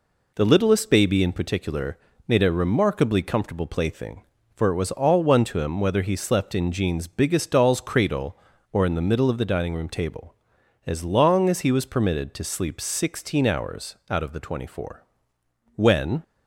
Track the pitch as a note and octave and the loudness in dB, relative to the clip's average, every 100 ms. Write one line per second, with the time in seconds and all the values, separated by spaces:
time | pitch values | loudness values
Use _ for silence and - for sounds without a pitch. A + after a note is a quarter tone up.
0 | _ _ _ - G#2 F3 A3 A3 - A2 | _ _ _ 0 4 6 6 2 4 4
1 | G2 F#2+ F2+ F2+ F2 G2 - D2 C2+ - | 4 2 0 -2 -6 -4 -4 -6 -6 -10
2 | _ _ - A2+ F#2+ E2+ F2 B2 G#3 - | _ _ 0 2 4 2 2 2 0 2
3 | B2 G2+ F2+ A2+ - E2 D#2+ - E2 - | 0 0 0 -4 -4 -8 -6 -2 -4 -4
4 | A1 G#1+ _ _ _ _ G#2 F2 F#2 - | -14 -14 _ _ _ _ 0 0 -4 0
5 | C#3 F3+ D#3 B2+ A2+ F2 D2+ F2+ G2 G2 | 2 2 4 4 4 -2 -4 -2 0 0
6 | F#2 F#2+ - G#2+ - G2 F2 F2 F#2 E2 | -2 -4 0 0 0 -2 -2 0 -2 -2
7 | F2 - D3 E3+ - C#3 B2 B2+ - B2+ | -6 -2 0 0 0 2 4 0 -2 0
8 | F#2 C#2+ C#2 - _ _ _ G#2 F#2 E2 | 0 -2 -6 -12 _ _ _ 0 0 0
9 | F2 A#2 C3 A#2 G2+ F#2 E2+ E2 D#2+ - | 0 2 0 0 -2 -2 -2 -4 -6 -4
10 | D#2+ - - _ _ _ _ _ - D#2+ | -6 -8 -18 _ _ _ _ _ -8 -6
11 | E2+ G#2 D#3 F#3 F#3 F3 C3+ C3 - B2+ | -2 2 4 4 2 0 0 0 0 0
12 | G2+ D#2 C#2 - F2 - F2 - - - | 0 0 -6 -8 -10 -4 -4 -4 -8 -4
13 | D#3+ - - D3+ B2 D2 G1+ G1+ - - | -4 -6 -4 0 0 0 -6 -10 -14 -18
14 | _ F2 D2+ D#2 - D2+ B1 - - - | _ -4 -4 -8 -8 -8 -8 -10 -12 -14
15 | _ _ _ _ _ _ _ - A2 E2+ | _ _ _ _ _ _ _ 2 4 4
16 | C#2+ C#3+ - _ | 0 -6 -8 _